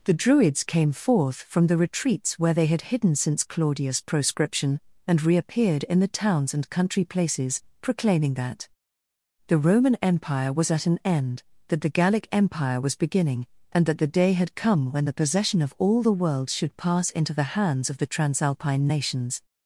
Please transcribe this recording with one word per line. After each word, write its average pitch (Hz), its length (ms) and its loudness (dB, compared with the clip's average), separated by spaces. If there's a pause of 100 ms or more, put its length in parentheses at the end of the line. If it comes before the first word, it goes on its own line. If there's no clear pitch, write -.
The 190 100 4
Druids 233 480 4
came 156 300 0
forth 147 540 0
from 170 200 2
the 170 100 2
retreats - 640 -2
where 165 160 2
they 165 100 2
had 160 240 -2
hidden 214 260 2
since - 280 -2
Claudius' 143 580 -2
proscription, 147 800 -2 (260)
and 165 160 2
reappeared 170 640 0
in 180 160 0
the 190 80 2
towns 160 480 -2
and 147 160 -2
country 185 340 -2
places, 151 560 -4 (200)
proclaiming 165 520 0
that 127 340 -8 (760)
"the 165 140 2
Roman 226 420 4
empire 147 500 0
was 160 200 0
at 160 160 0
an 170 180 2
end, 135 380 -2 (240)
that 165 140 -2
the 156 120 -2
Gallic 196 380 2
empire 156 500 0
was 139 140 -2
beginning, 151 500 0 (280)
and 170 120 4
that 160 140 0
the 156 80 2
day 180 260 2
had 180 220 -2
come 156 360 0
when 143 140 0
the 143 80 -2
possession 170 480 0
of 139 160 -4
all 214 240 2
the 214 180 2
world 143 300 -2
should - 320 -6
pass 175 300 0
into 156 240 -2
the 143 180 -2
hands 151 380 -2
of 135 80 -8
the 147 80 -2
Transalpine 139 800 -2
nations." 131 560 -4 (220)